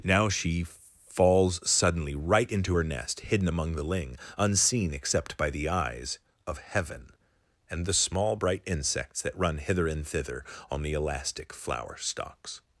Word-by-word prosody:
Now 95 +4 +5
she 85 -3 0
falls 90 +2 +2
suddenly 80 -5 +4
right 105 +11 +3
into 95 -4 0
her 85 -1 +3
nest, 70 -5 -4
hidden 95 -5 +1
among 80 -1 -2
the 75 -1 -4
ling, 80 -9 -4 0.2
unseen 100 - +4
except 70 - -1
by - - +1
the 75 +1 -4
eyes 65 -9 -2 0.3
of - - -7
Heaven, - - -5 0.6
and 85 - -6
the 100 +2 -2
small 100 +3 +3
bright 95 -3 -1
insects 80 -7 -1
that - - -5
run 85 -4 +1
hither 85 +3 0
and 75 -1 -5
thither - - -5 0.3
on 70 +1 -4
the 75 0 -4
elastic 75 -2 -4
flower - - -6
stalks. - - -6
85 Hz, 160 wpm, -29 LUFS, 75-95 Hz, 0.6 s, Now